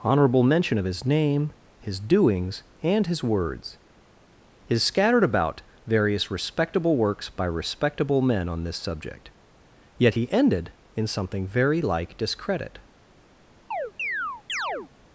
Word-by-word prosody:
Honorable 135 -2 +5
mention 135 -2 +3
of 95 - -3
his 90 -1 -5
name, 145 +1 +2 0.2
his 105 -5 -7
doings 100 - +2 0.2
and 200 +6 +3
his 170 -4 -2
words 100 -9 -2 0.9
is 115 -2 +2
scattered 220 - +5
about 80 -2 +1 0.2
various 105 -2 +1
respectable 165 - 0
works 105 -5 -1
by 95 - -4
respectable 140 - -1
men 110 -9 +1
on 85 0 -6
this 85 0 -5
subject, 75 -2 -9 0.7
yet 120 -3 +5
he 120 +2 -2
ended 255 +3 +3 0.2
in 110 0 -2
something 95 -2 -4
very 135 - +2
like - - -3
discredit. - - -4
120 Hz, 120 wpm, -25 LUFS, 95-150 Hz, 0.9 s, Honorable